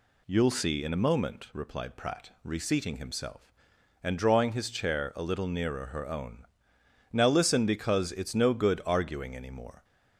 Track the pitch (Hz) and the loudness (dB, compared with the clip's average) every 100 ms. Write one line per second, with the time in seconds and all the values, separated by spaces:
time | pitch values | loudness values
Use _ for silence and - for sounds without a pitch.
0 | _ _ - 98 123 123 85 73 76 85 | _ _ 0 4 4 2 0 0 0 0
1 | 127 165 73 - - 73 73 67 64 - | 2 2 0 -6 -12 -10 -8 -6 -8 -8
2 | - - - _ - 82 - 151 98 67 | -8 -8 -16 _ -8 -6 -2 -2 -2 -8
3 | 65 - 64 50 _ _ _ _ _ _ | -8 -8 -10 -12 _ _ _ _ _ _
4 | 90 90 110 113 117 120 117 - 85 76 | -4 2 6 6 4 -2 -6 -4 -2 -2
5 | 71 - 85 92 90 87 85 69 65 76 | -2 -4 -4 -2 -2 -2 -2 -4 -6 -8
6 | 69 78 62 57 57 _ _ _ _ _ | -6 -6 -8 -14 -20 _ _ _ _ _
7 | _ 113 123 151 170 131 107 104 - 98 | _ 2 4 6 4 2 2 0 2 2
8 | 90 87 92 110 120 113 104 90 - 90 | 0 -4 -2 2 4 4 2 2 2 0
9 | 87 71 65 64 65 65 60 - _ _ | 0 -6 -8 -10 -12 -12 -14 -18 _ _
10 | _ | _